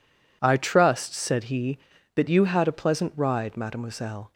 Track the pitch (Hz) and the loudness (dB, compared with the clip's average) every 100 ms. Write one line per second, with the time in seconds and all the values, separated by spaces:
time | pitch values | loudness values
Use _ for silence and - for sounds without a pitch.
0 | _ _ _ _ 127 131 - 180 175 123 | _ _ _ _ 0 2 4 4 4 2
1 | - - - 120 113 131 123 143 _ _ | -6 -10 -2 -2 -2 -4 -4 -6 _ _
2 | _ - 147 175 196 180 160 151 160 156 | _ -2 2 4 4 2 0 0 -2 0
3 | 175 151 139 123 110 113 110 113 117 - | -2 -2 -2 0 -4 -6 -8 -8 -10 -8
4 | 110 107 104 | -8 -10 -12